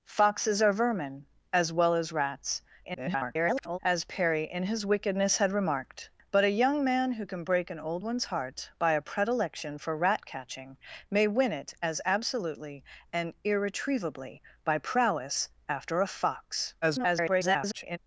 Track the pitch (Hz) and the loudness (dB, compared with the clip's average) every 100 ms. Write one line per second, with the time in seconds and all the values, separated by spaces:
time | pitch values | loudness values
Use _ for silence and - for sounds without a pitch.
0 | - - 208 - 220 202 214 202 240 208 | -6 4 4 4 0 4 4 4 2 2
1 | 139 139 - _ _ 180 165 165 170 170 | -2 -6 -14 _ _ 2 2 4 4 4
2 | 160 160 139 139 - - _ - - 180 | 2 0 -2 -2 -6 -6 _ -20 -10 -6
3 | 160 156 123 160 170 262 - 180 185 175 | -2 -2 -2 0 0 0 -4 -4 -2 -2
4 | - - 170 160 156 180 185 220 202 208 | -4 0 0 0 -2 -4 -4 -2 0 0
5 | 208 190 196 - 196 202 185 139 127 - | 2 0 0 2 2 2 0 0 -4 -16
6 | - _ _ 196 202 202 254 294 262 254 | -20 _ _ 2 4 4 2 2 2 2
7 | 254 226 196 180 170 180 170 165 156 175 | 0 -2 -6 -6 0 0 0 -8 -4 -4
8 | 214 240 - 165 127 - - _ 165 156 | -4 -4 -4 -4 -4 -8 -16 _ 2 2
9 | - - 202 247 175 - - 147 - 156 | 0 -2 0 2 0 -4 -8 -6 -6 2
10 | 180 208 - 139 127 - 131 135 - - | 2 2 -4 -12 -10 -14 -14 -18 -18 -18
11 | - 196 214 214 262 147 - - 165 156 | -2 2 4 4 2 0 -8 -4 -4 -2
12 | 185 202 226 254 170 143 147 143 - - | 0 0 0 -4 -4 -6 -10 -12 -18 -20
13 | - 170 170 - 208 208 202 - - 269 | -6 -4 -4 -4 -2 0 0 -2 -2 0
14 | 170 135 131 - - - - 156 - 247 | -2 -6 -12 -14 -20 -6 0 0 0 2
15 | 233 156 131 - - _ - 139 - 170 | 2 0 -2 -4 -6 _ -8 -8 -2 -2
16 | 196 - 170 131 _ - - - 165 156 | -2 0 -2 -2 _ -8 -8 -2 0 2
17 | 190 170 170 185 180 190 202 - - 175 | 0 2 2 2 2 2 0 -6 -8 -10